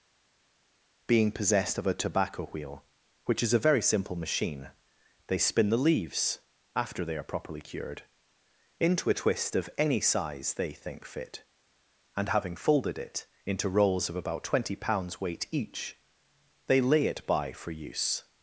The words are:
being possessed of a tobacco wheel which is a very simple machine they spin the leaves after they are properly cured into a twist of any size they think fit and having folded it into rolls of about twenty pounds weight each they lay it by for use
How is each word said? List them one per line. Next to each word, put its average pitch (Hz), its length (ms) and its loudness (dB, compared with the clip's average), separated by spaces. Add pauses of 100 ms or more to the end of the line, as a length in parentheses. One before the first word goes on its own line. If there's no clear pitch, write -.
(1040)
being 110 260 6
possessed 98 460 2
of 92 80 -4
a 95 80 4
tobacco 92 520 -2
wheel 71 400 -8 (400)
which 120 180 0
is 110 100 2
a 113 60 4
very 139 220 4
simple 98 340 0
machine 80 560 -4 (560)
they 92 100 0
spin 104 320 2
the 117 80 4
leaves 131 640 0 (380)
after 117 260 -4
they 80 140 -2
are 76 100 -8
properly 80 320 -6
cured - 440 -8 (760)
into 165 300 2
a 104 40 4
twist - 400 0
of 90 240 0
any 143 220 2
size 76 540 -2
they 85 180 -2
think 73 320 -10
fit - 400 -10 (720)
and 101 140 -2
having 92 260 0
folded 107 420 2
it - 300 -10 (180)
into 98 220 -2
rolls 95 400 4
of 85 80 -6
about 85 300 -4
twenty 120 320 -2
pounds 92 420 -2
weight 87 320 -4
each - 460 -6 (680)
they 135 120 6
lay 131 280 4
it - 180 -4
by 76 260 2
for - 200 -10
use - 520 -6 (180)